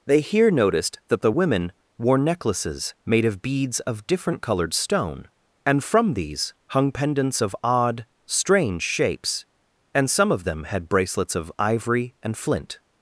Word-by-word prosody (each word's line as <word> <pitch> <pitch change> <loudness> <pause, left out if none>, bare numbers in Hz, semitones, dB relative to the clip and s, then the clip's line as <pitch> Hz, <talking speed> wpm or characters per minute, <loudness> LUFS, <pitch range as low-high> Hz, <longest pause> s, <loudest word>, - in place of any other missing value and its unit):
They 145 +1 +6
here 215 +9 +4
noticed 425 - +2
that - - +1
the - - +4
women 100 - +1 0.2
wore 125 +3 +3
necklaces 115 - -1
made 115 0 +3
of 105 -5 -1
beads 135 -2 -2
of 110 -5 -7
different 175 -1 -1
coloured 85 -3 -2
stone, - - 0 0.4
and 140 0 +3
from 220 -4 +3
these 75 - -4
hung 135 0 +1
pendants 140 0 0
of 100 - -1
odd, 120 -1 +1 0.2
strange 165 - +2
shapes, - - -1 0.5
and 135 -1 +3
some 200 +9 +5
of 95 - -1
them 80 -4 -5
had 90 -3 -6
bracelets 95 -2 0
of 85 -1 -5
ivory 120 +3 0
and 110 0 -5
flint. - - -4
120 Hz, 155 wpm, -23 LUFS, 95-140 Hz, 0.5 s, They